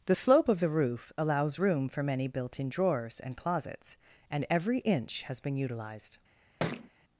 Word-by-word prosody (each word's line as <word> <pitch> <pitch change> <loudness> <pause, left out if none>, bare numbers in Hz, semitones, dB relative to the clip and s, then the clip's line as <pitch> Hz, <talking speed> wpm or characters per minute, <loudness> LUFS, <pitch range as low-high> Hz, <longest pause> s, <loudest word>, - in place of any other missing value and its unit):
The 185 - +7
slope 265 - +9
of 215 -7 +3
the 175 - +3
roof 135 -7 -1
allows 150 -1 0
room 170 -8 +1
for 145 - -5
many 135 -1 -1
built 125 0 -6
in 135 - -3
drawers 135 -7 0
and 130 -1 -9
closets, 170 +2 -5 0.3
and 145 -2 -2
every 215 +10 +1
inch 185 - -1
has 130 -4 -8
been 140 0 -4
utilized. 110 -5 -5
145 Hz, 165 wpm, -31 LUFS, 130-175 Hz, 0.3 s, slope